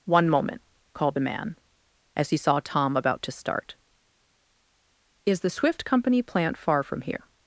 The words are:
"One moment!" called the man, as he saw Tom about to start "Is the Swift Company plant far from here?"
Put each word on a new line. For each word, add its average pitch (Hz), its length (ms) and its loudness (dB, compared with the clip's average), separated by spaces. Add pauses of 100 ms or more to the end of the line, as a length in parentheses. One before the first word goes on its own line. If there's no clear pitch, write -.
"One 170 240 4
moment!" - 320 0 (320)
called 147 240 0
the 143 60 -2
man, 135 380 -4 (580)
as 151 140 0
he 156 80 2
saw 147 220 2
Tom 139 360 0
about 131 280 0
to - 80 -8
start - 420 -6 (1500)
"Is 196 140 2
the 185 100 -2
Swift - 340 0
Company 247 380 2
plant 170 340 -2
far 147 280 0
from - 180 -6
here?" - 220 -8 (220)